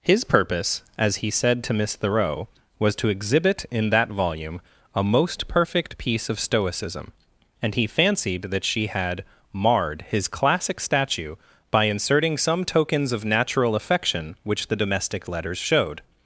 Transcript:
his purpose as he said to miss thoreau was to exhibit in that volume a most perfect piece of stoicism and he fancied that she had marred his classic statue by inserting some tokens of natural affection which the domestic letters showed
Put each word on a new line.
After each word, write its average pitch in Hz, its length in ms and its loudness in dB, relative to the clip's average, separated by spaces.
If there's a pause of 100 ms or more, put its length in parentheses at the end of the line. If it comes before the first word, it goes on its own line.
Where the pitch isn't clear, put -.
his 214 200 4
purpose - 580 2 (160)
as 107 200 0
he 110 120 -4
said 123 340 0
to 117 120 0
miss 107 200 0
thoreau 98 520 0 (320)
was 104 160 4
to - 140 0
exhibit 120 600 0
in 110 220 0
that 113 180 4
volume 85 500 -2 (360)
a 98 80 2
most 123 440 2
perfect - 520 -2
piece 113 280 -2
of 110 120 -4
stoicism 87 760 -2 (480)
and 110 140 -2
he 120 100 2
fancied 107 640 0
that 95 140 0
she 107 240 -2
had 90 360 -4 (300)
marred 98 540 0
his 104 200 -2
classic - 520 0
statue 131 560 -2 (340)
by 110 140 4
inserting 139 560 2
some 170 260 0
tokens 147 460 0
of 110 140 -4
natural 113 500 2
affection 104 680 -2
which - 280 -2
the 113 60 0
domestic 98 520 -2
letters 85 320 -6
showed 117 420 0 (240)